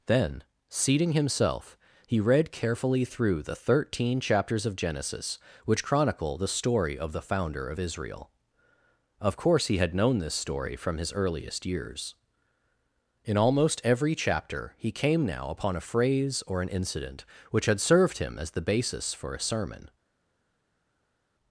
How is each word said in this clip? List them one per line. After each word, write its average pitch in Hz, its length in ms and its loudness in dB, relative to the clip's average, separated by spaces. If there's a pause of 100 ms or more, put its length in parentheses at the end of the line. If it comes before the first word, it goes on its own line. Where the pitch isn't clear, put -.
Then, 82 360 0 (260)
seating 147 440 2
himself, 120 640 0 (300)
he 113 120 2
read 131 320 4
carefully 127 540 0
through 98 380 2
the - 120 -6
thirteen 127 640 2
chapters 107 460 2
of 104 100 0
Genesis - 640 -4 (260)
which - 180 2
chronicle 110 540 2
the 92 120 -2
story 90 500 0
of 80 140 -4
the 82 100 -4
founder 78 460 -4
of 87 120 -6
Israel. 76 520 -6 (920)
Of 101 160 0
course 165 300 2
he 98 120 2
had 85 180 2
known 113 220 4
this 78 160 -4
story 67 420 -4
from 82 220 -4
his 82 140 -4
earliest 90 540 -4
years. 76 480 -6 (1120)
In 107 120 0
almost 139 480 4
every 123 300 2
chapter 76 640 -4
he 110 140 -4
came 151 340 2
now 67 240 -4
upon 90 260 -2
a 82 60 -4
phrase 135 640 0
or 92 160 -2
an 90 80 -4
incident 71 560 -6 (240)
which - 160 0
had 107 140 2
served 175 380 4
him 62 200 -6
as - 140 -8
the 90 100 -4
basis - 520 -2
for - 200 -10
a - 60 -12
sermon. 73 500 -6 (1600)